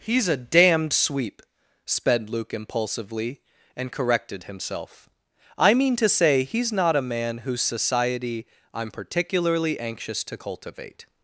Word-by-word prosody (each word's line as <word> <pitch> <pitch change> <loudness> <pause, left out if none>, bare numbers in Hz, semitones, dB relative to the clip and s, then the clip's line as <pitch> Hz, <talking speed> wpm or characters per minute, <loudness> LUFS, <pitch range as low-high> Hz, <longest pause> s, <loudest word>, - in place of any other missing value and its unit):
"He's 235 -1 +1
a 160 - +2
damned 160 +4 +5
sweep," 135 -7 +1 0.4
sped 120 -3 +1
Luke 115 0 -5
impulsively, 115 +2 -5 0.3
and 130 0 -6
corrected 120 -8 -2
himself. 95 -2 -9 0.5
"I 205 +4 +7
mean 265 0 +3
to 220 -2 +3
say, 150 -9 +5
he's 230 - -2
not 175 -6 +2
a 145 - +2
man 115 -1 -4
whose 125 -1 -3
society 120 0 -1 0.3
I'm 115 -1 -5
particularly 170 - -1
anxious 115 -1 -5
to - - -10
cultivate." - - -12
130 Hz, 135 wpm, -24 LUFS, 115-170 Hz, 0.5 s, I